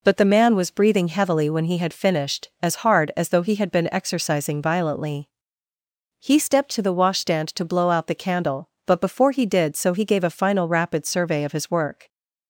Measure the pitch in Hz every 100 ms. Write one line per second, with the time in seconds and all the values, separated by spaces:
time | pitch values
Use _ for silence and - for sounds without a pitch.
0 | - 190 202 208 233 202 175 - 214 202
1 | 175 165 190 160 151 160 165 175 170 -
2 | 196 175 139 - - _ 175 - 226 190
3 | 151 - 170 175 175 208 196 175 165 185
4 | - 170 - 147 151 147 156 175 160 143
5 | 151 147 143 _ _ _ _ _ _ _
6 | _ _ - 294 - 277 277 - 196 180
7 | 185 185 - 160 156 - 170 175 175 170
8 | 160 160 190 180 170 135 - _ - 180
9 | 190 - 269 269 220 190 156 - 185 180
10 | 214 202 175 - 190 196 170 170 175 156
11 | - 185 170 151 147 151 - 170 143 -
12 | _ _ _ _